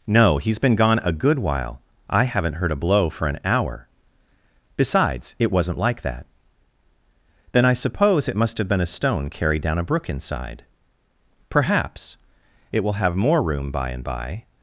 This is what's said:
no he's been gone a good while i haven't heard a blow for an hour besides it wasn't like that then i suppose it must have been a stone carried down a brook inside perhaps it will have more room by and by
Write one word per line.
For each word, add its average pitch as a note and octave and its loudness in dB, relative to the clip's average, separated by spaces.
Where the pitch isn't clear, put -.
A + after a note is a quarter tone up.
no G#2 6
he's G#2+ 0
been B2+ 4
gone A2 4
a F2 0
good C3+ 0
while C2+ -4
i A2+ 2
haven't F2 -2
heard E2+ -2
a D#2 -2
blow E2+ 2
for D#2 -4
an D2 -4
hour F2+ -4
besides A#2+ 0
it A2+ 2
wasn't E2+ 0
like A2+ -2
that A#1 -8
then B2 4
i B2+ 6
suppose D#3+ 2
it G#2+ -2
must A2 0
have G2+ -2
been G2 2
a F2+ 2
stone E2+ -2
carried D#2 0
down D#2+ -2
a E2+ -2
brook D#3 -2
inside A#1+ -8
perhaps - -2
it G#2 0
will G2+ 0
have F#2+ 0
more B2+ 2
room C#2+ -2
by C2 -4
and B1+ -8
by B1+ -8